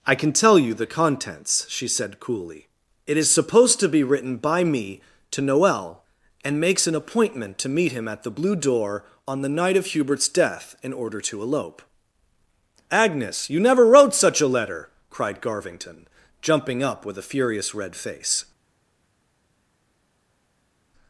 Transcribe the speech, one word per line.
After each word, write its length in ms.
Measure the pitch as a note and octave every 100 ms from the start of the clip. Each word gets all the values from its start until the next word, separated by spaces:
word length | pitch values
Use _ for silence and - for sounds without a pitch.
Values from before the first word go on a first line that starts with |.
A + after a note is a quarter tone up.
"I 100 | -
can 180 | C3+ D3+
tell 240 | C#3 A3 G3
you 160 | B2
the 140 | A2 A2
contents," 760 | - D#3+ C3+ - D#2 - - -
she 180 | - B2
said 320 | - G#2 G2
coolly, 500 | - A2+ E2+ D#2 _ _ _ _
"it 120 | - D3+
is 120 | D3+
supposed 500 | - - A3 B3 -
to 100 | F#3+
be 140 | D3+
written 340 | C3 C#3 B2+ A#2+
by 260 | D3 E3+
me 400 | F3 C3+ G2 F#2+ _ _ _
to 120 | -
Noel 640 | C#3 C#3 F#3 B2 F2 E2+ _ _ _ _
and 160 | C#3 D3
makes 280 | E3+ F#3 -
an 80 |
appointment 640 | D#3 - A3+ A3 C3 G#2 F#2+
to 100 | C3
meet 220 | D3 F3
him 160 | B2 A2+
at 160 | G#2+
the 80 | A#2+
blue 240 | G#2+ F3+
door 500 | G3 C#3 A#2+ G2+ G2+ - _ -
on 160 | C3+
the 60 | C#3
night 280 | D3+ F3+ F#3+
of 80 |
Hubert's 420 | F#3 D#3 C3+ C#3 -
death 480 | F#3 C#3 F2+ - -
in 100 | C3
order 300 | C3 A2+ G#2
to 220 | - G#2
elope." 400 | A#2 C#3+ F2 - _ _ _ _ _ _ _ _ _ _ _
"Agnes, 600 | F#3+ A3 D3 G2+ - -
you 100 | D3+
never 260 | A#3 B3+ A3+
wrote 300 | C4+ C#4 -
such 240 | F#3 -
a 80 | C#3+
letter," 420 | B2+ G#2 E2 - _ _
cried 320 | - A2 F#2+
Garvington, 680 | A#2+ G#2+ F#2 F2 - E2 _ _ _ _
jumping 400 | - D#3 C3+ B2
up 220 | C3+ G#2
with 140 | G2+ G2
a 120 | -
furious 440 | C#3 B2 G#2+ -
red 200 | G#2 F#2+
face. 520 | - A2+ C#2+ - - - _ _ _ _ _ _ _ _ _ _ _ _ _ _ _ _ _ _ _ _ _ _ _ _ _